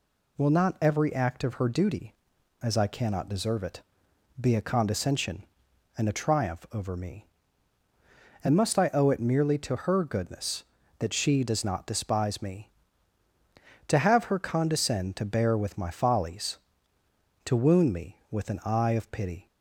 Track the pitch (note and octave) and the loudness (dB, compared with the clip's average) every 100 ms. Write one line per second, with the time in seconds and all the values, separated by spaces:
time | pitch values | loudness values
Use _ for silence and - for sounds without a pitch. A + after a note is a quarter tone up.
0 | _ _ _ - C#3+ D#3+ F#3 - D#3 D3+ | _ _ _ 0 2 4 2 2 2 2
1 | D3+ C3 B2 - C3 - B2 A#2+ G3+ A2 | 0 2 -2 0 -6 0 0 2 0 -2
2 | - _ _ _ _ _ - A2 G2+ - | -10 _ _ _ _ _ -2 0 0 0
3 | A#2 F#2+ - G2 A2 A2+ F#2 - _ _ | -2 -2 -4 -4 -2 -2 -4 -10 _ _
4 | _ _ _ - B2 A2+ - B2 G#2 A2 | _ _ _ -2 2 2 0 0 0 0
5 | C#3 C#3 - F2+ - _ _ _ _ - | -2 -2 -4 -8 -14 _ _ _ _ -4
6 | G#2+ - - D3+ G#2 E2+ - G#2+ F#2+ F2+ | -2 -2 0 2 0 -6 -10 -8 -6 -6
7 | F2+ G2 _ _ _ _ _ _ _ _ | -8 -12 _ _ _ _ _ _ _ _
8 | _ - - - C3 E3 A3+ - F3 C#3+ | _ -20 -20 -6 2 2 4 2 2 4
9 | C#3 C3 A#2 C3 D3 D3 - B2+ - F#3+ | 2 2 2 2 2 0 -2 -4 0 0
10 | D#3 G#2 F2 - - - _ _ _ _ | 0 -4 -6 -8 -8 -8 _ _ _ _
11 | A2+ - D3+ C#3 A#2 A2 G#2 F#2 - A2+ | -4 0 2 2 2 -2 -2 -4 -4 -8
12 | - G#2+ G#2 - G2+ F#2+ - _ _ _ | 0 0 0 -4 -10 -12 -18 _ _ _
13 | _ _ _ _ _ _ - - - D3 | _ _ _ _ _ _ -20 -20 0 2
14 | E3+ A#3 - F#3+ - D#3+ D#3+ D#3 - G#2+ | 4 2 2 -4 -2 -2 0 0 -2 -2
15 | F#2 - G#2 A2+ A2+ A2+ G#2 - F2 - | -4 -4 -2 2 2 2 -2 -4 -8 0
16 | B2 A#2 E2+ F#2 - - _ _ _ _ | 2 2 -2 -6 -10 -10 _ _ _ _
17 | _ _ _ _ - A#2+ C3+ F3+ D#3 F2 | _ _ _ _ -2 2 4 6 4 0
18 | D#2+ - _ G#2+ - G2 G#2 A2+ A#2 A2+ | -8 -16 _ -8 -6 -6 -2 0 2 0
19 | - - F#2+ E2+ _ _ | -4 -8 -6 -8 _ _